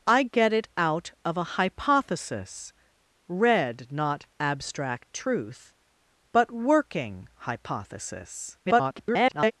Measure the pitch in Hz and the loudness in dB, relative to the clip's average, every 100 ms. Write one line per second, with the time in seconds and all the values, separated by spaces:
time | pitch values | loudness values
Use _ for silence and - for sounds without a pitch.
0 | - 247 254 240 220 220 - - 165 160 | 4 2 4 2 2 2 -2 0 0 0
1 | - _ 165 170 170 - 180 - - 277 | -4 _ -4 -2 -4 0 -2 0 2 2
2 | - 180 - 110 92 - - _ _ _ | 2 -6 -4 -8 -8 -14 -18 _ _ _
3 | _ _ - 180 233 220 131 120 123 143 | _ _ -10 0 4 4 2 -4 -8 -2
4 | 151 143 - _ 147 143 - - 135 123 | -2 -2 -8 _ -2 -2 -6 -6 -4 -4
5 | _ - 262 226 107 - - _ _ _ | _ -8 -2 -2 -4 -14 -20 _ _ _
6 | _ _ _ 233 240 233 240 302 - 170 | _ _ _ 2 2 -2 4 4 2 -8
7 | 117 92 104 _ - 117 - 127 101 - | -8 -10 -16 _ -8 -8 -6 -8 -6 -12
8 | - 92 87 - - - - 240 135 - | -12 -12 -14 -14 -16 -8 2 2 2 -4
9 | - 240 254 - 220 _ | -4 2 2 2 0 _